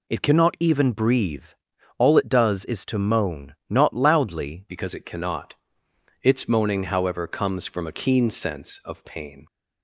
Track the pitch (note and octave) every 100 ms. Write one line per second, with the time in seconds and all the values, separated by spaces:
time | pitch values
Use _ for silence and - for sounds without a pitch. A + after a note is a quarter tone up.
0 | _ A2+ - D#3 E3+ - E3+ C#3 C3+ A2
1 | A2+ B2 F#2 C#2 - _ _ _ _ _
2 | B2+ D#3 A#2+ B2+ A2+ G2 - A2 - G#2
3 | G2+ A2+ G2 D2+ C#2 - _ A2+ D3+ -
4 | C#3+ D#3+ A2+ E2 D2 E2 G2 F2+ F#2+ E2
5 | - E2+ F2 D#2+ - - _ _ _ _
6 | _ _ C3 C3 - A#2 G#2+ G2+ F#2 F#2+
7 | F#2 F2 E2+ - G2 F#2+ - F2+ D#2+ -
8 | - B2+ A#2+ - E2 C#2+ - - - E2
9 | - E2 D2+ C#2 D2 _ _ _